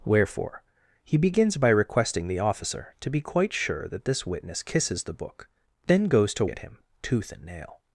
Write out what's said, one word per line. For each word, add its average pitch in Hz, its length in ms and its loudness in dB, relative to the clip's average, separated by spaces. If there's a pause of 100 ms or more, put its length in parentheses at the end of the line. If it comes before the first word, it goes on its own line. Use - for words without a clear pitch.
Wherefore, - 580 2 (400)
he - 140 2
begins 190 400 4
by 131 120 4
requesting 107 580 2
the 90 120 -2
officer - 600 -4
to - 80 -6
be 147 120 -2
quite - 320 -2
sure - 360 -4
that - 160 -10
this 131 200 -2
witness 87 380 -6
kisses - 400 -2
the 82 100 -8
book, - 360 -12 (380)
then 190 180 4
goes 110 300 4
to 110 120 0
at - 120 -8
him, - 180 -16 (240)
tooth - 300 -2
and - 120 -16
nail. 85 360 -14 (140)